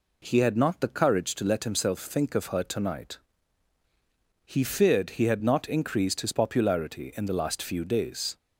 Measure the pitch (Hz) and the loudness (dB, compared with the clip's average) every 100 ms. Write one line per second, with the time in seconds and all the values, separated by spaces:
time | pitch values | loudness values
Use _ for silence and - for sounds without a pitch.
0 | _ _ - 120 123 107 147 - 117 - | _ _ 0 2 4 2 0 0 -4 2
1 | 156 95 - - 98 110 117 101 104 90 | 4 4 0 -2 0 0 -2 -2 -2 -2
2 | - 143 143 107 - 92 90 107 101 73 | -4 -2 0 -2 -2 -4 -2 -4 -4 -4
3 | 58 - _ _ _ _ _ _ _ _ | -10 -18 _ _ _ _ _ _ _ _
4 | _ _ _ _ _ 139 131 - 202 113 | _ _ _ _ _ -2 -2 4 4 4
5 | 90 - 113 110 110 143 - 156 151 110 | 0 0 2 2 2 2 0 -2 0 0
6 | 95 - 110 - 113 127 104 90 80 - | 0 -2 -4 0 0 2 2 2 -2 -8
7 | 67 - 101 92 78 - - 90 82 117 | -10 -6 -2 -2 -2 -6 -4 -4 0 -2
8 | 69 - - - _ | -2 -6 -8 -8 _